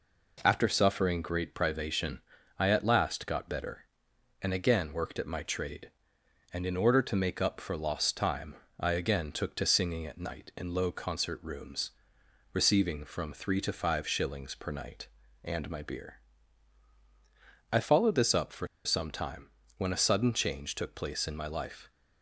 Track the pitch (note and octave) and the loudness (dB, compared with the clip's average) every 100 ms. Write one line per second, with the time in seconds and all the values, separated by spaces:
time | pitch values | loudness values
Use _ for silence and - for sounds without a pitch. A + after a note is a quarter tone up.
0 | _ _ _ - F#2+ - F#2+ - G2 - | _ _ _ 4 4 6 2 6 4 6
1 | F#2 F2 E2 E2+ E2 - E2 D#2 D#2 - | 2 2 0 -2 -2 0 0 0 -2 -2
2 | D#2 C2+ _ - _ - G2 G#2 G#2 - | -4 -6 _ -20 _ 0 2 4 4 4
3 | D#2+ - - D#2+ - D2 - - _ _ | 2 -4 -4 -4 -2 -6 -6 -10 _ _
4 | _ _ _ _ F#2+ F#2 G#2+ A2 D#2 D2+ | _ _ _ _ -2 0 4 2 2 -2
5 | D#2+ - D#2 D#2+ D2+ - D2 C#2+ - _ | -4 -4 -4 -6 -4 -6 -6 -8 -14 _
6 | _ _ _ _ _ F2+ F2+ F2+ A2 B2+ | _ _ _ _ _ -4 -2 2 4 4
7 | B2+ G2+ F#2 - F#2 - - E2+ D2+ D#2 | 2 0 0 0 -2 -2 -6 -2 -2 0
8 | - - F#2+ C#2+ D2+ - _ - F2 F2 | -2 0 0 0 -8 -14 _ -2 0 2
9 | F2 G2 D#2 - G2 - G2 - F2 E2 | 2 0 0 -4 -4 -2 2 2 2 -2
10 | D#2 - F2+ - - - F2 F2+ F2+ - | -6 -6 -8 -8 -14 -8 -2 0 0 0
11 | - E2 - E2 D#2+ C#2+ D2+ C#2+ - _ | -6 -4 -4 -6 -6 -8 -8 -6 -8 _
12 | _ _ _ _ _ F#2+ - G2+ F2 D2+ | _ _ _ _ _ 2 6 6 4 -2
13 | D2 - D#2 D2 - F#2+ G2+ - F2 D2+ | -6 -4 -4 -4 0 0 0 0 0 0
14 | - - D#2 C#2+ C2+ - - D2 A1 - | 0 -2 -2 -2 -10 -8 -6 -6 -8 -12
15 | - - - _ - E2+ D2 D#2 C#2+ B1+ | -18 -18 -20 _ -6 -4 -4 -8 -6 -8
16 | - - _ _ _ _ _ _ _ _ | -10 -18 _ _ _ _ _ _ _ _
17 | _ _ _ _ - - _ A2+ - D3+ | _ _ _ _ -20 -20 _ 0 6 6
18 | A3+ D3 A#2 F2 D2 - F2 _ - - | 6 4 4 2 0 -8 -10 _ -2 -2
19 | D#2+ - D2 C2+ - _ _ - F#2 F2+ | -2 -4 -6 -6 -16 _ _ -4 -2 0
20 | - G2+ A#2+ A2+ - C#2+ D2 - E2 - | 2 4 4 2 -2 -4 -8 -6 -6 -4
21 | D2+ C#2+ - D2+ D2+ D#2 F#2+ - - _ | -6 -4 -4 -4 -4 -4 -6 -10 -20 _
22 | _ _ | _ _